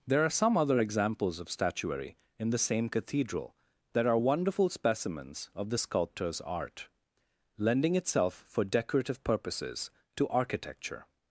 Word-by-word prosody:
There 145 +4 +5
are 160 - +2
some 220 +7 +5
other 140 -6 +5
examples 105 -5 +1
of 85 -3 -9
statuary 70 - -2 0.2
in 110 +1 -1
the 120 - +2
same 115 0 +2
cathedral 120 +2 -2 0.4
that 115 0 +2
are 115 -1 +5
wonderful 180 - +3
specimens 85 - -3
of 100 +1 -5
the 120 - 0
sculptor's - - -1
art, - - -7 0.7
lending 130 +11 +3
itself 90 - +1
for - - 0
decorative 125 +5 0
purposes - - -2 0.3
to - - +2
architecture. - - -3
115 Hz, 140 wpm, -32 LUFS, 105-145 Hz, 0.7 s, There